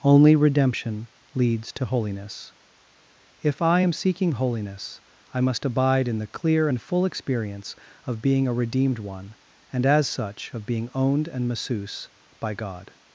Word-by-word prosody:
Only 145 +2 +9
redemption 130 -7 +2 0.3
leads 115 -3 0
to 130 - -3
holiness. 105 -5 -5 0.9
If 150 0 0
I 170 +2 +5
am 180 -2 +3
seeking 180 0 0
holiness, 110 -6 -4 0.3
I 125 - -1
must 130 0 0
abide 130 0 +2
in 115 -2 -2
the 110 - -5
clear 160 +4 +1
and 130 -5 0
full 180 +8 0
experience 110 - -4 0.3
of 115 -3 -5
being 135 0 +3
a 125 - 0
redeemed 125 +1 0
one, 100 0 -11 0.4
and 125 0 0
as 150 +1 +5
such 100 -4 -5
of 110 -4 -8
being 120 0 -3
owned 135 +4 +1
and 125 -6 -3
masseuse 115 -4 -5 0.3
by 110 -1 -3
God. 100 -4 -9
125 Hz, 155 wpm, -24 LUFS, 110-140 Hz, 0.9 s, Only